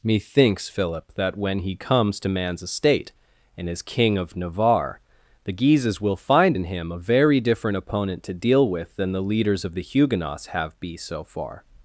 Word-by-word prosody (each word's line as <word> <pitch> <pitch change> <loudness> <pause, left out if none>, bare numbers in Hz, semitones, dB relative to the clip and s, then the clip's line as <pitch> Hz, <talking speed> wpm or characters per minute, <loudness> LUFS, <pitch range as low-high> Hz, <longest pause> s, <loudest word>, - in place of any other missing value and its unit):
Methinks, 110 0 +2
Philip, 85 -2 -5
that 95 -2 -2
when 100 -1 -2
he 95 0 -6
comes 105 -3 +1
to - - -4
man's 90 -2 -3
estate, 90 - +1 0.4
and 90 - -8
is 85 +1 -6
King 110 -4 +1
of 90 -2 -6
Navarre, 95 +7 0 0.5
the - - -4
Guises 120 -2 +2
will 100 -2 0
find 150 - +4
in 90 - -3
him 85 -2 -7
a 85 - -8
very 130 +10 +4
different 110 -4 0
opponent 100 -1 -4
to 95 - -8
deal 130 +9 +4
with 85 -3 -7
than 95 -2 -2
the 95 0 -3
leaders 105 -1 0
of 90 -4 -7
the 90 - -5
Huguenots 130 - 0
have 80 +1 -5
be 85 -2 -9
so - - -9
far. - - -11
100 Hz, 185 wpm, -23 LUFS, 90-115 Hz, 0.5 s, find